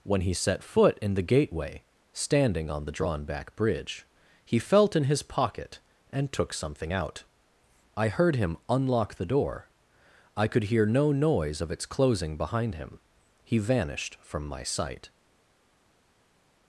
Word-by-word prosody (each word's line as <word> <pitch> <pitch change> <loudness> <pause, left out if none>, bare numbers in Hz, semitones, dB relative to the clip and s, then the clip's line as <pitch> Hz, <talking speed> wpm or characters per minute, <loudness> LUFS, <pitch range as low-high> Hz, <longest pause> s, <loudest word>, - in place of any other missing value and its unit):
When 100 -1 +1
he 90 +1 -1
set 85 - 0
foot - - +5
in 105 -2 -2
the 95 - +1
gateway, 90 - +1 0.3
standing 105 - +1
on 75 0 -6
the 75 - -7
drawn 75 0 -3
back - - -9
bridge, - - -2 0.4
he 120 - +1
felt 195 - +5
in 160 - +4
his 140 0 +2
pocket - - -3 0.3
and 140 0 -3
took - - -2
something 75 -2 -6
out. - - -4 0.7
I 110 +1 +2
heard 170 +6 +3
him 90 -8 -1
unlock 125 -3 +1
the - - -5
door. - - -1 0.7
I 105 +1 +3
could 115 -1 +1
hear 110 +1 +3
no 140 +8 +4
noise 140 - +1
of 85 -1 -5
its 85 - -5
closing 100 - +1
behind 115 +1 -2
him. - - -13 0.4
He 115 - +1
vanished 105 - -1
from 75 - -8
my 65 -3 -9
sight. - - -4
110 Hz, 155 wpm, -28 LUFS, 80-130 Hz, 0.7 s, foot